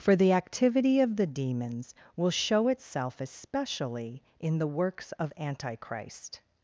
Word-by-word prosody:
For 200 - +7
the 190 0 +6
activity 255 +8 +4
of 240 -5 +3
the 205 -3 +3
demons 125 -3 -5 0.2
will 180 +1 +2
show 215 +7 +3
itself 190 - -3
especially 130 - -5 0.2
in 160 -1 0
the 160 - +1
works 175 +5 -3
of 165 -3 -3
Antichrist. 135 -6 -8
165 Hz, 135 wpm, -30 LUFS, 130-215 Hz, 0.2 s, For